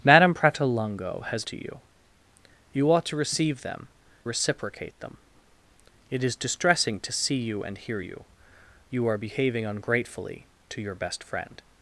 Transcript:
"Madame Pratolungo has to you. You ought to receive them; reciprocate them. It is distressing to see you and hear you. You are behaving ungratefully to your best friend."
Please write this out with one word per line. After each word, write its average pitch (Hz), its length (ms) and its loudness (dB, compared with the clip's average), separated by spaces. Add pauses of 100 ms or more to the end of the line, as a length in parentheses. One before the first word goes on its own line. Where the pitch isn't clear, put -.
"Madame 165 300 10
Pratolungo 110 960 0
has 110 180 -4
to - 140 -10
you. - 240 -12 (920)
You 139 200 2
ought 165 140 4
to 156 100 -6
receive 147 460 0
them; - 260 -8 (360)
reciprocate - 760 -4
them. - 180 -14 (920)
It 131 140 -2
is 123 120 -2
distressing 127 640 0
to - 120 -8
see - 240 -2
you 110 260 -2
and 98 140 -8
hear 107 240 -8
you. - 260 -10 (680)
You 120 180 0
are 107 100 0
behaving 113 480 -2
ungratefully 104 800 -4 (240)
to - 100 -8
your 101 140 -6
best 90 300 -6
friend." - 360 -10 (220)